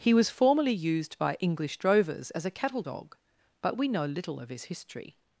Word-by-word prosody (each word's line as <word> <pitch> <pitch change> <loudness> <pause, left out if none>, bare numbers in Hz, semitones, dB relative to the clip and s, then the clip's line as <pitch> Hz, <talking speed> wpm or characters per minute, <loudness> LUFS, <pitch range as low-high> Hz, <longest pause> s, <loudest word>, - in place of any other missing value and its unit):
He 235 -1 +6
was 230 -1 +5
formerly 275 0 +5
used 160 -5 -2
by - - -1
English 160 -6 -2
drovers 195 -4 +2
as 165 +2 -6
a 190 - -4
cattle 265 -3 -3
dog, - - -11 0.5
but - - -1
we 275 0 +1
know 200 - -1
little 160 +1 -6
of 120 +1 -13
his 125 -3 -10
history. - - -12
185 Hz, 200 wpm, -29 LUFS, 160-240 Hz, 0.5 s, He